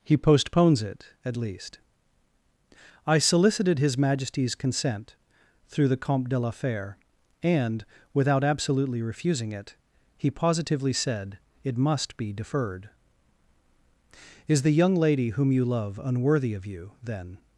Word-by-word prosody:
"He 155 -2 +4
postpones 155 0 +5
it, 100 -3 -10 0.2
at 125 -1 -6
least. 105 -6 -8 1.3
I 155 +1 +5
solicited 180 - +4
his 140 -3 +1
majesty's 135 -3 0
consent 125 -4 -3 0.5
through 145 -2 +2
the 130 0 +1
Comte 130 -2 -2
de 130 -1 0
la 120 -1 -2
Fere, 105 -6 -6 0.4
and, 120 -11 0 0.3
without 140 -1 +3
absolutely 140 -4 0
refusing 115 +1 -3
it, 100 -1 -12 0.4
he 145 - -1
positively 155 -2 0
said 105 -6 -3 0.2
it 135 -3 -4
must 140 0 0
be 110 -5 -6
deferred." 105 -3 -6 1.6
"Is 150 -3 +3
the 155 - +4
young 175 +5 +5
lady 150 -8 +2
whom 135 +4 +1
you 130 -1 +3
love 110 -4 -3
unworthy 130 -1 +1
of 100 -2 -9
you, 95 -1 -13
then?" 95 -5 -10
130 Hz, 135 wpm, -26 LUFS, 110-150 Hz, 1.6 s, postpones